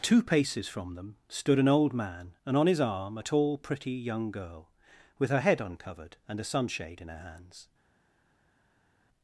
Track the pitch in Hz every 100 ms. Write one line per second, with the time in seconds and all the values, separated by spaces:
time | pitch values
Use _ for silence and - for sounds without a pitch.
0 | - 233 - 160 139 120 95 - 90 87
1 | 101 104 _ - - 135 135 143 151 120
2 | 101 87 90 _ - 131 170 170 123 95
3 | 98 110 - 147 147 143 - 139 131 127
4 | 120 110 110 101 87 80 80 _ _ -
5 | _ _ 127 139 175 170 101 85 - 87
6 | 78 - - 104 110 143 120 - 82 87
7 | 82 80 90 82 90 - - _ _ _
8 | _ _ _ _ _ _ _ _ _ _
9 | _ _